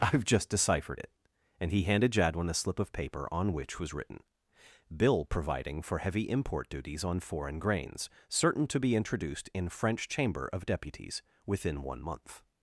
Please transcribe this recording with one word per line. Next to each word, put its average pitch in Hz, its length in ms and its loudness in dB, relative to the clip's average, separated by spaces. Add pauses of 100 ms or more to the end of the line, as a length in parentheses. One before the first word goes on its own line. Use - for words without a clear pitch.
I've 120 240 4
just 104 240 4
deciphered 87 520 2
it," - 140 -12 (460)
and 85 140 -2
he 98 100 4
handed 104 300 4
Jadwin 85 360 4
a 82 60 0
slip - 240 -2
of 98 140 -2
paper 69 400 -6
on 90 200 2
which 71 280 -6
was 80 120 -4
written: 62 280 -8 (760)
"Bill 101 280 4
providing 73 580 -2
for - 160 -2
heavy 98 300 0
import 110 400 -2
duties 73 360 -6
on 87 160 0
foreign 73 380 -6
grains 85 500 -2 (200)
certain 151 400 2
to 139 120 0
be 123 140 4
introduced 87 580 -2
in 90 160 -2
French 113 400 -2
Chamber 90 440 0
of 92 120 -6
Deputies - 560 -4 (260)
within 78 360 -2
one 65 180 -8
month." - 420 -8 (200)